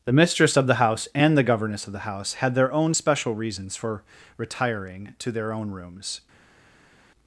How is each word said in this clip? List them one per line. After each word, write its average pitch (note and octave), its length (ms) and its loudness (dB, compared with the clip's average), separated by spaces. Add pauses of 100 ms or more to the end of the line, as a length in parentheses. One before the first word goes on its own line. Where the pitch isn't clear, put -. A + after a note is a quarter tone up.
The A#2+ 80 2
mistress D#3 440 6
of C3+ 80 4
the B2+ 100 4
house, A2 380 2
and D3+ 240 4
the C3+ 60 4
governess A2 420 0
of G2+ 80 -12
the G2+ 60 -10
house, G2 360 -8
had C3 200 -2
their C3 180 2
own D#3+ 220 0
special C3+ 400 0
reasons G2+ 420 -6
for A2 260 -6 (360)
retiring G2+ 720 -6 (100)
to B2 120 -6
their A2 200 -4
own G#2+ 200 -6
rooms. F2+ 500 -12 (1040)